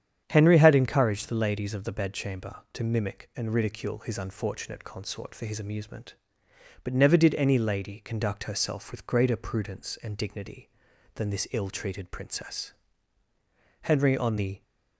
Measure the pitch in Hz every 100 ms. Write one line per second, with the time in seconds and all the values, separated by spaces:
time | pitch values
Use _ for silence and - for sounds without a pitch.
0 | _ _ _ 156 160 165 160 139 127 143
1 | 117 104 - 113 107 104 101 107 110 98
2 | 98 - 101 95 101 - _ - 113 117
3 | 101 - - - 113 117 107 - 104 107
4 | - 107 95 - 107 - - 107 - 104
5 | 95 - - - 110 107 101 107 104 113
6 | - - _ _ _ _ - - - 127
7 | 143 165 160 - 135 131 110 101 98 101
8 | - 113 107 - - 98 - 101 - -
9 | - 120 123 110 - 113 104 98 - -
10 | 113 104 101 - 98 - _ _ _ _
11 | _ - 104 98 - 117 98 - 104 95
12 | 90 - - - - - - _ _ _
13 | _ _ _ _ _ _ _ _ - 147
14 | 139 135 120 107 98 98 _ _ _